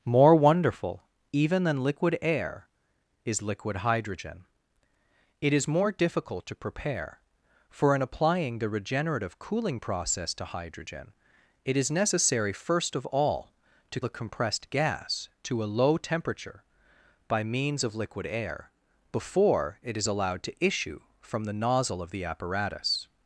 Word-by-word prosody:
More 130 +6 +10
wonderful 155 +1 +5 0.3
even 155 +6 +3
than 150 -6 +1
liquid 165 +5 +1
air 160 -3 -1 0.6
is 110 -3 -1
liquid 105 0 -4
hydrogen. 100 -5 -2 1.0
It 145 0 +3
is 145 -2 +3
more 180 +8 +3
difficult 170 -4 -2
to - - -8
prepare, - - -6 0.5
for 140 -1 +4
in 140 - +2
applying 155 0 +1
the 110 -1 -2
regenerative 110 - -2
cooling 205 - -3
process 100 -5 -2
to - - -8
hydrogen, 85 -2 -11 0.5
it 130 +1 0
is 135 +1 +2
necessary 175 - +4
first 170 - -1
of 140 - -3
all 140 +2 0 0.4
to - - -4
the - - -4
compressed - - -3
gas - - -1 0.2
to 115 -3 -2
a 105 -1 -5
low 135 +7 +5
temperature 165 -9 -5 0.6
by 110 -1 +1
means 135 +5 -1
of 115 -3 -3
liquid 110 -2 -6
air - - -6 0.4
before - - +2
it 115 -2 -7
is 105 - 0
allowed 95 -4 -1
to - - -6
issue 185 +2 +1 0.2
from 110 -2 -6
the 105 - -5
nozzle 115 -4 +1
of 85 - -12
the 95 -3 -6
apparatus. 95 +4 -1
130 Hz, 140 wpm, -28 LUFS, 105-155 Hz, 1.0 s, More